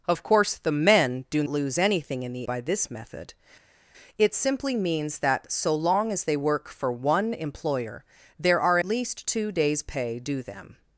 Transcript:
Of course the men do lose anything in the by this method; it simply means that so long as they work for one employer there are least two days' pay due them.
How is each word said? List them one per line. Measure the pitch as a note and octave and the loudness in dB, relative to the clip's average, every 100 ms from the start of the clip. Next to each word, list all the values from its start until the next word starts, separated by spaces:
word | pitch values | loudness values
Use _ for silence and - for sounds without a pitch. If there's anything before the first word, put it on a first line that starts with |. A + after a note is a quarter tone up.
| - | 0
Of | E3+ | -2
course | - G#3+ G3+ - | 4 4 4 0
the | E3 | -2
men | D3 E3+ G#3+ C3 B2+ C3 | 2 6 6 4 -2 -2
do | D3+ C#3+ | -2 0
lose | D3 C#3 D3 | 0 -2 0
anything | G3 F#3+ C#3 C3 | 2 0 -2 -6
in | B2 | -6
the | B2 | -6
by | A#2 B2 | -4 -4
this | B2+ G3+ - | -2 -4 -4
method; | A2 A2+ - - - _ - _ _ _ - - - | -8 -10 -12 -14 -18 _ -20 _ _ _ -20 -20 2
it | G#3 | 2
simply | - C4+ C4+ C#4 | 2 -2 0 -2
means | A#3+ F#3 D#3+ D3+ - | 0 0 0 -2 -2
that | C#3+ C3 - | 0 0 -2
so | - F3 | -4 0
long | D#3 E3+ F#3+ A3 | 2 2 2 0
as | G3 | -2
they | - D3 | -2 0
work | D3 D3 - | 0 0 -4
for | - C3 | -4 -4
one | A#2+ C3+ E3 A3 | 0 0 2 0
employer | A#3 D3+ - D#3+ C3+ A2+ - _ _ - - | -4 -6 -4 -2 -2 -2 -10 _ _ -20 -2
there | F3 F3 | 2 4
are | D#3+ F3 | 4 2
least | F3+ A#3 A#3+ - - | 2 -2 -2 -6 -4
two | A3+ G#3+ | -2 -2
days' | F3 D3 D3+ | 2 2 0
pay | - C#3+ A#2+ A#2+ | -4 -6 -4 -4
due | B2+ C#3 | -4 -6
them. | A#2+ F#3+ G2+ A2 _ | -6 -14 -16 -20 _